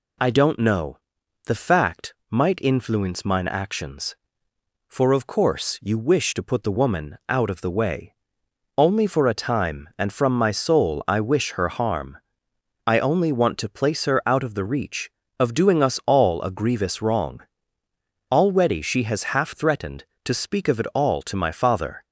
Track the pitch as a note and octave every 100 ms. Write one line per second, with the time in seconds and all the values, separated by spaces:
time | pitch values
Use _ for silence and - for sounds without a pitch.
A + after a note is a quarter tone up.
0 | _ _ B2+ A#2 D3 - A2+ F#2+ D2 -
1 | _ _ _ _ - A#2 - F3+ G2 -
2 | - _ _ A2+ D#3+ F#3 C3+ C3 - A2
3 | F#2+ F2 G2 F#2 F2+ F#2+ G2 - D2 C#2
4 | - - _ _ _ _ _ _ _ -
5 | C3 C3+ - - D#3+ C#2 - - G2+ A2
6 | A#2 F3+ - - - A#2+ G#2+ G2 C3+ F2
7 | D2 - - C3 G#2+ F#2 F2+ F#2 G#2+ D2+
8 | - _ _ _ _ _ _ - D#3+ G#3+
9 | G#3 D#3+ C3 A2 - A2+ E2+ C#2+ D2+ -
10 | G2+ - C#3 B2 A2 G#2 - D#3+ F2+ D2+
11 | - G#2 A2 C#3 - - F2 - A#2 E2
12 | C2+ C#2+ _ _ _ _ _ _ - A2+
13 | C3 F3 E3 B2 A#2 - G#2 - C#3 D#3
14 | - C3+ - C3+ C3 G2+ G2 C#3 - -
15 | - _ _ _ A#2+ A#2+ F#3+ E3+ C3+ -
16 | - C#3 G#2 E2 F#2+ F#2 A2 A#2+ F#2+ -
17 | A2 A2+ D2 B1 - _ _ _ _ _
18 | _ _ _ C3+ G3 F#3 F3 E2+ D#2+ B2+
19 | A2 G#2+ - C3+ D3+ - D#3 D3 D2+ C#2
20 | - _ - B2 - G3+ F#3+ A2+ - C3
21 | C#3+ D2+ - G2 E2 - B2 G#2+ C#2 -
22 | _